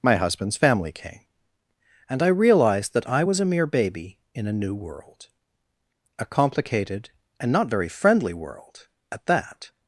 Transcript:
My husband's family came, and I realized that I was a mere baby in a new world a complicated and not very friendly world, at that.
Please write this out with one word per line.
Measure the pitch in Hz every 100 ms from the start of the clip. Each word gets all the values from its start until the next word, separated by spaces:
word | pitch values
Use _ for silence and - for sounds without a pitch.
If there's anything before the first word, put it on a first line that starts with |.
My | 127
husband's | 98 87 - 101 -
family | 147 110 80
came, | - - - _ _ _ _ _ _ _ _ _
and | 131
I | 175
realized | 185 226 196 113 101 -
that | - -
I | 131
was | 180 190
a |
mere | 190 170 156
baby | 139 98 85 90 _ _
in | - 104
a |
new | 104 98
world | 101 87 71 - _ - _ _ _ _ _ _ _ _ -
a |
complicated | 110 - 139 - - 110 98 98 - _ _ _
and | 120
not | 170 127
very | 107 85
friendly | - 196 226 107
world, | 85 78 - - - _ _ _
at | - -
that. | 165 - - - _